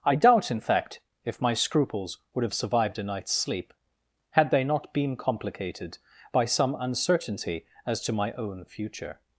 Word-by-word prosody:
I 140 - +5
doubt, 225 - +7
in 120 -3 -1
fact, - - 0 0.3
if - - -6
my 120 -1 +3
scruples 110 - +1 0.2
would 125 - -1
have 115 - -2
survived 110 -5 +1
a 105 - -4
night's 100 -1 -5
sleep, - - 0 0.6
had 155 -1 +5
they 135 - +4
not 145 +1 -1
been 140 -2 0
complicated 125 -2 -5 0.3
by 125 -2 +4
some 130 +3 +2
uncertainty 125 - -1 0.2
as - - -1
to 115 - -1
my 105 -1 -1
own 100 -6 -7
future. 105 0 -9
120 Hz, 165 wpm, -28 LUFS, 105-140 Hz, 0.6 s, doubt